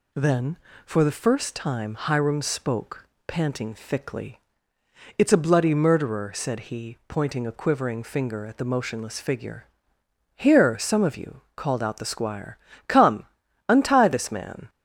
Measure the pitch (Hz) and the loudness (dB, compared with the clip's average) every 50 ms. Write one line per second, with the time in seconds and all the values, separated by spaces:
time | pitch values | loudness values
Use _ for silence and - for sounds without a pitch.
0 | _ _ _ 143 135 147 131 123 120 139 175 _ _ - - - _ - - 165 | _ _ _ -2 0 0 0 0 -2 -4 -6 _ _ -20 -20 -20 _ -2 0 2
1 | 156 151 143 - - 226 254 277 - - - - - 151 127 117 107 107 110 - | 2 2 0 0 0 2 2 2 -2 -8 -10 -6 -4 -4 -4 -4 -6 -8 -8 -8
2 | - - 151 147 147 147 147 147 139 - - - _ 143 123 104 - _ - - | -2 0 0 2 2 0 0 -2 -4 -6 -6 -4 _ -4 -4 -4 -4 _ -18 -18
3 | _ _ _ _ _ - - 170 160 147 135 - 113 110 110 - - - 147 135 | _ _ _ _ _ -8 -4 -2 -2 -2 -4 -6 -8 -10 -10 -14 -6 -6 -6 -6
4 | _ - - - 107 - 120 _ _ _ _ _ _ _ _ _ _ _ _ _ | _ -8 -10 -10 -10 -12 -16 _ _ _ _ _ _ _ _ _ _ _ _ _
5 | - - _ - 208 202 220 170 147 160 175 170 165 160 151 147 151 165 165 160 | -20 -12 _ 0 4 4 4 2 4 4 4 4 4 4 2 4 4 4 4 2
6 | 151 117 110 104 104 101 101 - - 139 117 110 - - 120 117 117 113 117 _ | 2 -2 -4 -6 -6 -8 -10 -8 -6 -6 -6 -8 -8 -12 -12 -10 -10 -14 -16 _
7 | _ _ - 160 147 139 - 127 120 113 - - - 165 147 131 135 123 113 113 | _ _ -4 -4 -4 -2 -4 -4 -6 -6 -8 -4 -2 -2 -2 0 -2 -4 -4 -6
8 | 113 - - 147 131 120 110 107 104 110 110 - 123 123 127 127 123 - - 113 | -10 -6 -4 -4 -4 -4 -6 -8 -10 -10 -8 -6 -4 -2 -2 -2 -2 -4 -8 -8
9 | 110 110 - - - - 135 113 120 110 110 113 - _ _ _ _ _ _ _ | -8 -8 -10 -8 -4 -4 -4 -4 -6 -12 -12 -12 -18 _ _ _ _ _ _ _
10 | _ _ _ _ _ _ _ _ - 277 311 277 175 123 113 - - - 214 214 | _ _ _ _ _ _ _ _ 4 6 8 8 6 6 2 -2 -2 0 2 2
11 | 208 156 - - 85 - - 131 _ _ _ - - 147 131 117 113 110 107 - | 2 0 -2 -6 -12 -14 -14 -18 _ _ _ -6 -2 -2 -2 0 -2 -4 -4 -6
12 | 113 - - - 117 107 104 101 - - - _ _ _ - - _ - - 269 | -8 -10 -6 -4 -4 -6 -6 -8 -12 -16 -18 _ _ _ -20 -20 _ 4 6 6
13 | 226 147 107 101 - _ _ _ _ _ _ _ _ - 226 277 269 - 269 262 | 8 6 4 0 -10 _ _ _ _ _ _ _ _ 4 4 4 4 4 4 6
14 | 233 185 143 123 - - 110 98 92 95 - - - - _ _ | 6 6 4 0 -4 -6 -8 -8 -8 -10 -14 -16 -18 -20 _ _